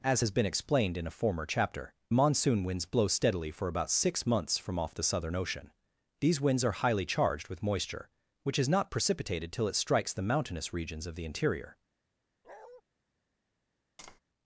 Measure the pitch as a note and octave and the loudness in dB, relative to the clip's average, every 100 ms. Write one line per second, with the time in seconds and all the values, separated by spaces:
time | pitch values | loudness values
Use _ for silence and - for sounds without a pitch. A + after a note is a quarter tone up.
0 | C3+ B2+ A2+ G2 G2+ - - C#3+ G2 F2 | 2 2 2 2 2 -2 0 2 2 0
1 | E2 - A2+ E2+ D#2 - G#2 D2 B1+ _ | -4 0 0 0 -2 0 0 -2 -12 _
2 | _ A#2+ D3 C#3+ D3 A2 F#2 F2+ - B2 | _ 4 4 4 2 2 0 -2 0 2
3 | G2+ - B2 F#2+ D#2 - F#2 E2+ D#2+ - | 2 4 2 0 -4 -4 -2 -2 -2 0
4 | C#3 - A#2+ A2+ D#2+ - - F2+ D#2 - | 0 0 0 0 0 -4 -2 -2 -2 -2
5 | - F#2 D#2+ F#2 F2 - - _ _ _ | -2 -2 -2 -2 -2 -6 -10 _ _ _
6 | _ _ D3 D3+ C#3+ C3 A#2+ - B2 G#2 | _ _ 0 4 2 4 2 2 2 2
7 | F2+ - A2+ D2+ - F2+ G#2 G2 - - | 0 0 0 0 -8 -4 -2 -2 -2 -8
8 | - _ _ _ C#3 C#3+ B2+ F#3+ - A2+ | -14 _ _ _ -2 0 2 2 0 -2
9 | - - - E2+ E2+ - G#2+ - - B2+ | 0 -2 -2 -4 -4 -2 0 0 2 2
10 | - - G2 C#3+ - E2+ - F2 E2 D#2 | 2 -4 0 0 -2 -6 -4 -4 -4 -6
11 | F2 E2 D#2+ D2+ D3+ D#2 - - _ _ | -8 -6 -6 0 0 0 -6 -16 _ _
12 | _ _ _ _ A#4+ A4 A4 B4 _ _ | _ _ _ _ -20 -20 -20 -20 _ _
13 | _ _ _ _ _ _ _ _ _ - | _ _ _ _ _ _ _ _ _ -20
14 | - - _ _ | -20 -20 _ _